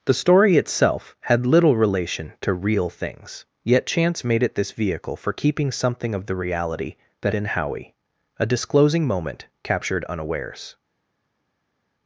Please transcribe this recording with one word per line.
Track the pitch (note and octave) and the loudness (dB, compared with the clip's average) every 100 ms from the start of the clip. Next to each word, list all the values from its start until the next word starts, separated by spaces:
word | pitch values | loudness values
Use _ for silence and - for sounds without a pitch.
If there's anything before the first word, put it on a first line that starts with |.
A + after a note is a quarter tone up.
The | - | 0
story | B2+ - F#3 G#3 D#3+ | 0 4 6 6 4
itself | - - A2 C2+ - _ | 2 0 0 0 -10 _
had | - A#2+ B2 | 0 0 4
little | E3 E3+ A2+ | 4 6 4
relation | G#2+ F#2+ E2+ - D#2+ - | 2 2 -2 -6 -10 -6
to | - | -4
real | F#2 G2+ G#2 F2+ | -2 0 0 -2
things | - D#2 - - - _ _ | -4 -8 -8 -18 -20 _ _
yet | A2+ B2 - | 2 2 2
chance | - E3 E3+ | -2 -2 -2
made | A#2+ A#2 | -2 0
it | A#2+ - | 0 -2
this | G2+ | -4
vehicle | - G#2 D#2+ - C#2+ | -2 -2 -2 -6 -6
for | - | -6
keeping | - D3 D3 C#3 | 0 -2 0 -4
something | - B2+ A#2+ A#2 | -2 -2 -2 -4
of | G2+ G#2 | -4 -4
the | F#2 | -4
reality | F2+ F2 E2+ E2 D2+ - _ _ | -4 -2 -4 -4 -6 -10 _ _
that | G#2+ | -2
been | G#2 | -2
Howie | G#2 - C#2+ - - _ _ _ _ _ | -2 -4 -4 -6 -12 _ _ _ _ _
a | |
disclosing | A2 A#2+ - C#3+ D3 E3 | -2 -2 2 4 4 4
moment | D3 F#2 D#2 - - _ | 0 -2 -4 -8 -18 _
captured | - F#2+ - F#2 | -4 -4 0 -4
unawares. | - E2+ D#2 D2+ A#1 - - - _ _ _ _ _ _ _ _ _ _ _ _ | -4 -8 -4 -6 -6 -12 -18 -20 _ _ _ _ _ _ _ _ _ _ _ _